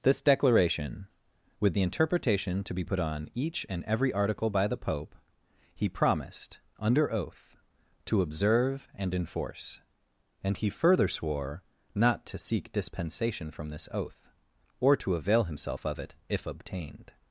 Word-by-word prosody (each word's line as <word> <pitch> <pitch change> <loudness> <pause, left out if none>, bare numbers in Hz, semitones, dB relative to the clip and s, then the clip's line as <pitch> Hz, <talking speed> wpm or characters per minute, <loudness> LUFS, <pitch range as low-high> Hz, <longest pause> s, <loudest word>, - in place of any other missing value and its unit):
This 135 +1 +5
declaration, 95 - +4 0.5
with 100 -5 +3
the 100 - +3
interpretation 100 - +1
to 95 - -6
be 90 0 -2
put 95 +2 -2
on 75 -2 -3
each 155 +7 -2
and 90 -3 -4
every 125 +5 +1
article 105 +2 0
by 100 -1 +2
the 105 - -1
pope, 75 0 -4 0.6
he - - 0
promised - - -1 0.2
under 125 +8 +3
oath 110 -6 -5 0.5
to 100 -4 +3
observe 115 - +2
and 95 -2 -3
enforce 90 -2 -4 0.6
and 95 0 0
he 105 -2 0
further 170 - +5
swore 75 +1 -3 0.3
not 120 +2 +3
to - - -6
seek - - +2
dispensation 85 0 -2
from 75 0 -8
this 75 0 -4
oath - - -6 0.5
or 135 +3 +7
to 95 - -2
avail 100 +7 +3
himself 80 -7 -3
of - - -2
it - - -9
if - - -2
obtained. 85 -6 -9
100 Hz, 150 wpm, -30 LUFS, 85-115 Hz, 0.6 s, or